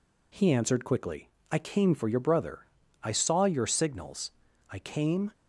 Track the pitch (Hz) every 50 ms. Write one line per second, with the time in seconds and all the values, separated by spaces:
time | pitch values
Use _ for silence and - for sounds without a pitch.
0 | _ _ _ _ _ _ - - 202 185 139 120 113 - 127 120 - - 127 -
1 | - 87 78 71 - _ _ _ _ _ - 156 - - - 208 202 185 156 -
2 | 117 110 110 127 127 156 165 156 92 - - - - _ _ _ _ _ _ _
3 | - 110 110 - - - 160 180 196 202 165 131 113 - - - 160 156 131 92
4 | 76 - - - - - _ _ _ _ _ _ _ _ - 95 _ - - 151
5 | 151 156 170 185 202 208 _ _ _